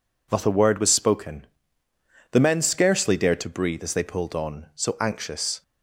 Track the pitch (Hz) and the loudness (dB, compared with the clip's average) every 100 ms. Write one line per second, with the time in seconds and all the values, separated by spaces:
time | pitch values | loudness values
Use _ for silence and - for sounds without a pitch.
0 | _ _ _ 104 110 98 107 101 107 - | _ _ _ 0 2 4 4 4 0 2
1 | 110 101 - 76 - _ _ _ _ _ | 2 0 -2 -14 -18 _ _ _ _ _
2 | _ _ _ 123 147 160 151 - 185 190 | _ _ _ 2 2 2 -2 2 2 2
3 | - 92 90 85 87 85 90 80 85 90 | 0 2 2 0 -4 -4 -2 -2 -4 -4
4 | 85 92 85 82 78 73 78 - - - | -2 -6 -4 -4 -6 -8 -16 -6 -6 -2
5 | 113 - - 76 - - _ _ | -4 -4 -10 -8 -8 -8 _ _